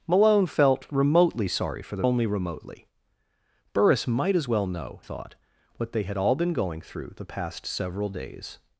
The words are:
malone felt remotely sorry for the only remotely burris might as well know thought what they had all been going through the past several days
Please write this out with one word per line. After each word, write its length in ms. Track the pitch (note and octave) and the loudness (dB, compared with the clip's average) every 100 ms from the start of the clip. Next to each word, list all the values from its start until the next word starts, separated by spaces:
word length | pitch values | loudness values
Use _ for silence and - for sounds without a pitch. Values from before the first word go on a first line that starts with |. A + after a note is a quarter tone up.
| - | 2
malone 400 | F#3+ G#3+ G#3 F#3 | 4 6 4 2
felt 400 | - C#3+ C3 - | 4 4 4 -2
remotely 560 | C#3 C#3+ E3 F3+ - G2 | 0 4 4 4 2 -2
sorry 360 | - D#2+ A#1+ | -2 -4 -4
for 120 | - | -8
the 100 | G2 | -2
only 240 | B2+ B2 | 0 0
remotely 600 | A2+ G2+ F2+ D2 - - _ _ _ _ _ _ _ _ _ | 0 -2 -2 -6 -12 -16 _ _ _ _ _ _ _ _ _
burris 320 | G3+ G3+ C#3+ - | 4 4 4 2
might 280 | A#2+ E3+ | 0 2
as 140 | F#3+ C#3 | 0 0
well 200 | A2 F#2+ | 0 0
know 340 | F2 B1 - | -4 -8 -12
thought 340 | - C2 - - _ _ _ _ | -10 -10 -10 -16 _ _ _ _
what 160 | A#2 | -4
they 100 | A2 | -2
had 120 | F#2 G2 | -2 0
all 200 | G2 C#3+ | 2 2
been 180 | F3 | 0
going 260 | D3+ F#2 D#2+ | 0 -2 -4
through 340 | - - C2+ - | -8 -10 -10 -12
the 100 | G2+ | -10
past 400 | - E2+ - - | -6 -8 -8 -10
several 420 | - F#2 F#2 G#2 | -6 -6 -4 -4
days 520 | G2 B1+ G1+ - - _ | -6 -10 -12 -16 -18 _